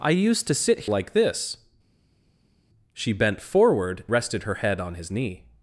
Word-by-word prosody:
"I 150 Hz, -, +1 dB
used 215 Hz, +8 st, +3 dB
to 150 Hz, -, +2 dB
sit 225 Hz, -, +1 dB
like 100 Hz, -3 st, -2 dB
this." -, -, +1 dB, 1.4 s
She 115 Hz, -, -2 dB
bent 105 Hz, -1 st, +1 dB
forward 100 Hz, -, +3 dB
rested 120 Hz, -1 st, 0 dB
her 100 Hz, -2 st, -4 dB
head 100 Hz, -3 st, -1 dB
on 90 Hz, -1 st, -7 dB
his 85 Hz, +2 st, -11 dB
knee. 100 Hz, -, -6 dB
105 Hz, 160 wpm, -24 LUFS, 95-150 Hz, 1.4 s, used